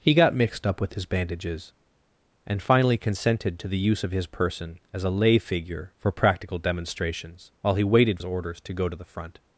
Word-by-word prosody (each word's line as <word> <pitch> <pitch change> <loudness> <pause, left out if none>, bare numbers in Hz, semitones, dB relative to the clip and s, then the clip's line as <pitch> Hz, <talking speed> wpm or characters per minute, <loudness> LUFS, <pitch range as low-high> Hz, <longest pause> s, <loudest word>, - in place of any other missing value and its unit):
He 155 - +5
got 165 -3 +7
mixed 120 -5 0
up 100 -2 -1
with 100 - -3
his 100 - -6
bandages, 85 -3 -5 0.7
and 100 -1 -2
finally 125 +4 +5
consented 105 -3 -1
to 90 - -8
the 95 0 -2
use 105 +2 +1
of 100 - -3
his 95 -1 -2
person 85 0 -4
as 95 - -7
a 95 - 0
lay 110 +4 +5
figure 85 -3 -6
for - - -1
practical - - +1
demonstrations 85 0 -5
while 100 -1 +2
he 105 - +2
waited 110 -2 +5
his 90 - -11
orders 90 -2 -6
to 95 - -11
go 90 -1 -2
to 85 - -10
the 90 - -15
Front. 85 -1 -13
95 Hz, 205 wpm, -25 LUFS, 85-105 Hz, 0.7 s, got